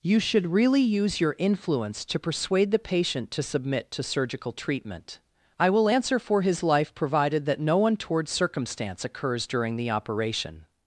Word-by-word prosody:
You 205 +6 +4
should 210 -3 +2
really 245 +10 +4
use 205 -6 +1
your 150 -4 +2
influence 165 - -1
to - - -2
persuade 190 +5 0
the 225 - +4
patient 175 - -1
to 150 - -3
submit 135 -1 -3
to - - -5
surgical 130 -2 -3
treatment; 115 - -7 0.4
I 180 +2 +5
will 215 +1 +4
answer 255 +2 +2
for 205 -1 +1
his 185 -3 +1
life, 150 -2 +2
provided 150 -1 0
that 145 0 0
no 160 +7 +3
untoward 165 -8 0
circumstance 125 - -3
occurs 120 -5 -4
during 115 -2 -2
the 120 0 -3
operation." 105 -7 -3
155 Hz, 165 wpm, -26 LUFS, 125-195 Hz, 0.4 s, I